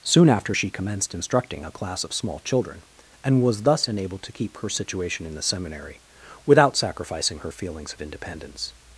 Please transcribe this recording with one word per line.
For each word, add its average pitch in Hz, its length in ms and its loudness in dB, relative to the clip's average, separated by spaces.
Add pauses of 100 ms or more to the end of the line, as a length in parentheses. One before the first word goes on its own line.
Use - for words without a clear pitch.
Soon 165 260 8
after 104 260 2
she 98 160 -2
commenced 98 440 -4
instructing 95 520 -2
a - 60 -10
class 90 340 -8
of - 80 -10
small 82 280 -6
children, 104 420 -2 (420)
and 135 180 4
was 113 200 2
thus 147 260 2
enabled 95 340 -4
to - 100 -14
keep - 260 -6
her 107 100 -6
situation 90 580 -6
in 80 80 -10
the 78 80 -8
seminary, 78 580 -6 (460)
without 143 300 8
sacrificing 87 640 -4
her 80 120 -6
feelings 80 420 -10
of - 80 -14
independence. 76 760 -10 (240)